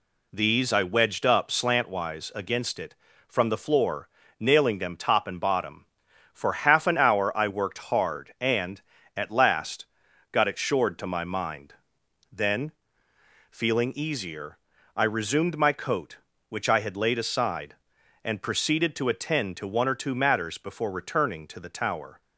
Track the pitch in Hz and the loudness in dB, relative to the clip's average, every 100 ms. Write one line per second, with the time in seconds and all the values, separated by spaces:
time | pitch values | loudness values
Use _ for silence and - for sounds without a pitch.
0 | _ _ _ 95 107 117 127 104 92 113 | _ _ _ 0 2 2 2 2 4 4
1 | 113 - 127 110 - - 123 120 117 92 | 2 2 4 4 2 -2 2 0 0 -4
2 | 82 78 - 110 95 120 120 - 80 _ | -4 -6 -10 -10 -4 -2 -2 -8 -12 _
3 | _ _ _ - 113 107 - 147 104 76 | _ _ _ 0 2 0 2 2 2 -2
4 | - _ _ _ 113 151 135 98 90 85 | -10 _ _ _ 4 6 4 0 -6 -4
5 | - 107 - 90 95 92 73 78 _ _ | 2 2 0 -4 -2 -2 -4 -14 _ _
6 | _ _ _ - 107 90 147 156 180 160 | _ _ _ -4 -4 2 6 6 4 4
7 | 131 104 98 - 107 98 98 - - 117 | 6 6 2 0 -2 0 -4 -4 -2 0
8 | 90 73 69 - 127 113 90 98 _ _ | 0 -4 -12 -6 -2 0 -2 -10 _ _
9 | _ - 98 113 123 80 - - - _ | _ -8 -4 4 4 4 -4 -12 -16 _
10 | _ _ _ 120 104 95 - 139 110 85 | _ _ _ 0 0 0 -2 2 0 -2
11 | 95 87 85 95 85 73 71 - _ _ | -6 -4 -4 -4 -4 -8 -16 -20 _ _
12 | _ _ _ - 104 104 151 _ _ _ | _ _ _ -4 -2 0 -4 _ _ _
13 | _ _ _ _ _ - 113 113 123 135 | _ _ _ _ _ -4 0 2 0 -4
14 | 156 139 90 78 73 - _ _ _ - | -6 -6 -8 -10 -12 -16 _ _ _ 0
15 | 110 110 107 143 170 156 147 143 - 101 | 0 0 0 0 0 2 0 0 -2 -4
16 | 76 - _ _ _ 110 - 110 107 95 | -4 -20 _ _ _ -4 2 2 0 -2
17 | 113 120 110 - 113 82 73 - _ _ | 0 0 -2 -2 -2 -2 -10 -18 _ _
18 | _ _ - 104 - 104 - 156 165 - | _ _ -6 -6 -4 -4 0 0 0 0
19 | 131 110 - 151 101 90 98 110 127 131 | -2 -2 -2 -2 -2 -6 -4 0 0 -2
20 | 139 127 139 123 82 - 101 - 110 92 | -4 0 2 0 -2 -8 -12 -6 -4 -4
21 | - 160 143 82 78 101 87 - 117 85 | -4 -2 -2 -4 -12 -14 -14 -4 -4 -4
22 | 67 67 _ | -10 -20 _